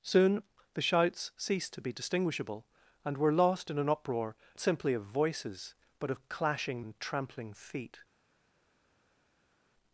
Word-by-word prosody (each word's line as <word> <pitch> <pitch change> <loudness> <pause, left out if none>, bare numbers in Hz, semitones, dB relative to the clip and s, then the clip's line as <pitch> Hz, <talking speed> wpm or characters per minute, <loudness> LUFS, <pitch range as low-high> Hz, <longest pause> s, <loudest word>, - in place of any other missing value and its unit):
Soon 190 +2 +6 0.3
the - - -3
shouts 175 -1 +4
ceased 195 -5 -1
to - - -10
be 125 - -4
distinguishable, 145 - -1 0.4
and 145 -1 -3
were 150 +1 +5
lost 180 +2 +4
in 155 - -4
an 145 0 +2
uproar 125 -8 -1 0.2
simply 160 -7 +2
of 115 -4 -2
voices, 110 - -2 0.2
but 145 - -2
of 130 0 -6
clashing 140 -6 -1
and 110 -2 -12
trampling 125 -6 -5
feet. - - -10
145 Hz, 135 wpm, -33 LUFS, 120-170 Hz, 0.4 s, Soon